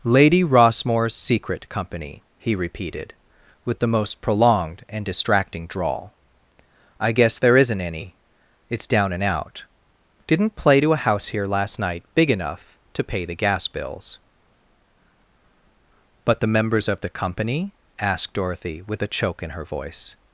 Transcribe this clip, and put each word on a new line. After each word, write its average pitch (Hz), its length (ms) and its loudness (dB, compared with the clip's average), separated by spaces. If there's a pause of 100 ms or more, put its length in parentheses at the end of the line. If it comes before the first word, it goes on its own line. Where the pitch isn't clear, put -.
"'Lady 147 400 6
Rossmore's 117 680 4
Secret' - 560 0
company," 82 540 -10 (160)
he 113 160 -2
repeated, 85 580 -8 (520)
with 120 120 -4
the 120 100 0
most 110 320 -2
prolonged 104 680 2
and 107 160 -8
distracting 95 640 0
drawl. 90 480 -6 (840)
"I 110 120 0
guess 117 260 4
there 123 180 4
isn't 120 240 4
any. 87 360 -8 (520)
It's - 200 -2
down 101 260 2
and 87 80 -4
out. 92 440 -4 (600)
Didn't 202 300 0
play 139 240 4
to 151 140 2
a - 100 -2
house 104 240 0
here 101 180 -4
last 98 320 -2
night 87 260 -4 (100)
big 160 160 4
enough 87 420 -4 (220)
to - 100 -4
pay 92 220 -4
the 87 100 -8
gas 101 320 -2
bills." 76 520 -8 (2000)
"But - 160 0
the 110 80 0
members 110 400 2
of 101 140 -4
the 90 80 -6
company?" 117 640 -6 (260)
asked 95 320 -4
Dorothy 90 560 -6
with 107 140 -6
a 104 60 -4
choke - 360 -4
in 85 60 -10
her 78 160 -10
voice. 76 500 -8 (180)